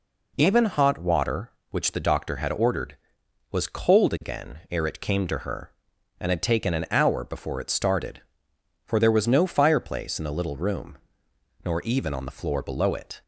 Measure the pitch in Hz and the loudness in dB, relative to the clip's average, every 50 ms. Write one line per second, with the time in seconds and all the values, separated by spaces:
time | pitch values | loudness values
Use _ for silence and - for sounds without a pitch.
0 | _ _ _ _ _ _ _ - 147 190 196 240 233 202 - - 139 139 139 - | _ _ _ _ _ _ _ 2 2 4 4 4 2 2 2 2 2 2 2 0
1 | 87 87 82 76 71 - 67 82 113 - _ _ _ _ - 90 - - - 107 | 0 0 2 2 0 0 -4 -4 -6 -10 _ _ _ _ -6 -4 -4 -2 -4 0
2 | 78 82 78 76 - - 73 67 78 71 76 - 113 123 104 78 64 - - _ | 2 2 2 2 0 -4 -4 -4 -2 -4 0 2 2 0 0 -2 -6 -8 -12 _
3 | _ _ _ _ _ _ _ _ _ _ - 92 - - - - - - 185 220 | _ _ _ _ _ _ _ _ _ _ -4 -2 -2 -2 -8 -2 4 6 6 6
4 | 220 139 95 85 - - 58 55 50 50 58 73 - _ 90 85 78 78 - - | 6 4 0 -2 -4 -6 -8 -8 -8 -12 -14 -16 -10 _ -2 0 0 -2 -4 -4
5 | - - 98 98 98 78 - 69 - 67 53 50 - - _ _ _ _ _ _ | -2 0 0 0 0 0 -2 -4 -4 -6 -8 -8 -10 -14 _ _ _ _ _ _
6 | _ _ _ _ - 90 90 82 - - 117 113 - 95 85 80 80 - 104 127 | _ _ _ _ -2 -2 -2 -2 0 0 0 0 2 0 0 -2 -2 -2 0 0
7 | 151 139 82 62 62 - - - - 80 69 65 65 - - - - 95 95 87 | 2 2 0 -2 -6 -8 -10 -10 -6 -6 -6 -6 -4 -4 -4 -2 0 0 0 0
8 | - 53 - - _ _ _ _ _ _ _ _ _ _ _ _ _ - - 107 | -2 -6 -10 -14 _ _ _ _ _ _ _ _ _ _ _ _ _ -2 2 4
9 | 110 113 110 110 104 117 123 147 185 180 - - 143 156 160 131 - - 67 60 | 4 6 4 4 4 4 4 4 2 2 2 2 4 4 4 2 0 -2 -6 -6
10 | 53 - - - 80 76 73 82 87 80 71 67 85 101 98 71 53 - - - | -6 -6 -6 -4 -4 -2 -2 -2 -2 -4 -4 -2 -2 -2 -2 -2 -6 -10 -16 -20
11 | _ _ _ _ _ _ _ _ _ _ _ _ - 87 85 82 - 117 120 131 | _ _ _ _ _ _ _ _ _ _ _ _ -4 -2 -2 0 0 0 -2 0
12 | 87 78 71 65 67 62 - - - 80 71 69 67 69 65 69 92 101 76 50 | 0 -2 -4 -4 -4 -8 -8 -6 -4 -2 -2 -2 -2 -4 -2 0 0 0 0 -2
13 | - _ - - _ | -8 _ -20 -18 _